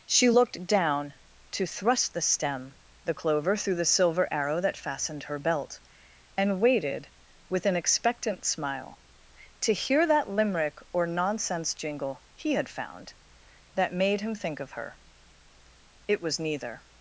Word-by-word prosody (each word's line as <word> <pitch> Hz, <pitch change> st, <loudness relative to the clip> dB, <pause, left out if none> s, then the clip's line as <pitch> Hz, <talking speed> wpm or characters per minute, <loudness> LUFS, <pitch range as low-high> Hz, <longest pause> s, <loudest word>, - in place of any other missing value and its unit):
She 250 Hz, -3 st, +7 dB
looked 235 Hz, -7 st, +4 dB
down 150 Hz, -8 st, +1 dB, 0.4 s
to 190 Hz, -, -1 dB
thrust 240 Hz, +9 st, +1 dB
the 170 Hz, -, -4 dB
stem 135 Hz, -4 st, +1 dB, 0.3 s
the 165 Hz, -, -1 dB
clover 155 Hz, +7 st, +1 dB
through 195 Hz, -3 st, -1 dB
the 170 Hz, -, 0 dB
silver 180 Hz, +1 st, +4 dB
arrow 150 Hz, +3 st, 0 dB
that 195 Hz, -, 0 dB
fastened 145 Hz, +1 st, -4 dB
her 145 Hz, 0 st, -6 dB
belt, 150 Hz, -1 st, -2 dB, 0.6 s
and 195 Hz, 0 st, +1 dB
waited 245 Hz, +2 st, +2 dB, 0.4 s
with 185 Hz, 0 st, -2 dB
an 200 Hz, -3 st, +3 dB
expectant 215 Hz, +4 st, +1 dB
smile 140 Hz, -4 st, -3 dB, 0.6 s
to 220 Hz, -, +4 dB
hear 275 Hz, -, +3 dB
that 300 Hz, -6 st, +3 dB
Limerick 195 Hz, -8 st, 0 dB
or 175 Hz, -1 st, +1 dB
nonsense 175 Hz, -1 st, -1 dB
jingle 145 Hz, -3 st, -6 dB
he 310 Hz, -2 st, -2 dB
had 295 Hz, +2 st, -1 dB
found -, -, -10 dB, 0.6 s
that 185 Hz, -1 st, +1 dB
made 195 Hz, +3 st, +1 dB
him 220 Hz, +1 st, -4 dB
think 170 Hz, -8 st, -6 dB
of 140 Hz, -, -10 dB
her. -, -, -10 dB, 1.1 s
It 205 Hz, -2 st, +1 dB
was 160 Hz, -3 st, -1 dB
neither. 145 Hz, -8 st, -5 dB
175 Hz, 150 wpm, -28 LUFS, 150-205 Hz, 1.1 s, She